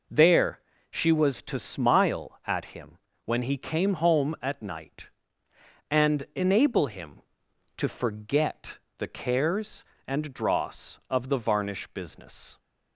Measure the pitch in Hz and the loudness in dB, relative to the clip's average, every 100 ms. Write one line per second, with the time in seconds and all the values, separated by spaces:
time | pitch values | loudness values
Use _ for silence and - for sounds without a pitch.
0 | _ 120 170 165 92 - _ _ _ - | _ 6 6 6 2 -4 _ _ _ -2
1 | 165 160 147 131 - 131 - - 120 160 | 2 4 2 0 -6 -6 -6 0 4 4
2 | 190 90 71 - - 92 - - 73 85 | 4 0 -8 -12 -4 -4 -4 -14 -16 -20
3 | _ _ - 120 123 139 - 160 196 175 | _ _ -2 -2 0 -4 -2 0 0 2
4 | 170 156 139 160 131 143 101 82 78 - | 2 2 0 -4 -6 -6 -8 -10 -12 -20
5 | - _ _ _ _ _ - _ _ 151 | -20 _ _ _ _ _ -20 _ _ 2
6 | 151 147 - - 185 202 277 214 135 98 | 2 0 -4 -2 2 4 4 2 0 -4
7 | 78 - _ _ _ _ _ - 139 - | -12 -16 _ _ _ _ _ -4 -4 0
8 | 117 107 107 143 151 - - - _ _ | -4 -4 -2 0 0 -4 -16 -18 _ _
9 | 101 - 123 123 156 196 208 - _ _ | -8 -6 -2 0 0 -2 -6 -12 _ _
10 | - 139 151 127 107 87 80 - - - | -4 -4 -4 -2 2 2 0 -8 -10 -10
11 | _ 127 127 131 117 104 101 98 - - | _ -4 0 -2 2 2 0 -6 -8 -8
12 | 87 - 67 - - - _ _ _ | -10 -12 -18 -16 -16 -18 _ _ _